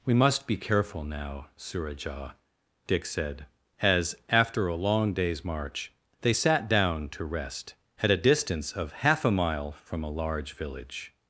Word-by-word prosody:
"We 125 - +3
must 140 +2 +5
be 110 - 0
careful 105 -5 0
now, 75 -2 -8
Surajah," 75 -5 -7 0.5
Dick - - +1
said, 75 0 -5 0.4
as, 90 -4 +4
after 115 -3 +4
a 85 - -2
long 105 +3 +1
day's 85 -4 -2
march, 75 -4 -6 0.3
they 120 - +4
sat 120 +2 +3
down 90 -9 +3
to - - -8
rest, 80 -3 -7 0.3
at - - +4
a - - +7
distance 75 -2 +3
of 85 -6 -6
half 155 - +3
a 125 - +5
mile 80 -7 0
from 80 +1 -8
a 75 - -6
large 80 -2 -4
village. - - -9
85 Hz, 160 wpm, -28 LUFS, 75-110 Hz, 0.5 s, a